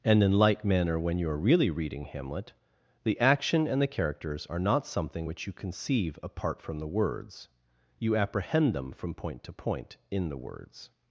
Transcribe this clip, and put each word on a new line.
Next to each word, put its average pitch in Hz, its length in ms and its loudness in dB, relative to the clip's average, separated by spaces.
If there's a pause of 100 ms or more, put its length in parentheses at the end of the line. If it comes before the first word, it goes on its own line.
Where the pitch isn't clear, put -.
And 107 200 8
in 98 100 6
like 107 320 4
manner 87 340 2
when 85 200 0
you 82 100 0
are 76 80 0
really 120 320 4
reading 73 360 -4
Hamlet, 71 480 -8 (500)
the 113 160 0
action 143 480 2
and 131 140 0
the 139 60 2
characters 76 600 -4
are 85 140 -4
not 107 260 2
something 82 420 -4
which 80 220 -6
you 98 60 -8
conceive 95 680 -4
apart - 400 -6
from 78 160 -8
the 78 80 -6
words; 78 640 -4 (500)
you 110 180 2
apprehend 107 600 2
them 67 160 -4
from 85 240 -8
point 73 300 -8
to - 80 -12
point 76 440 -6 (140)
in 95 180 0
the 71 80 -6
words. 50 540 -14 (200)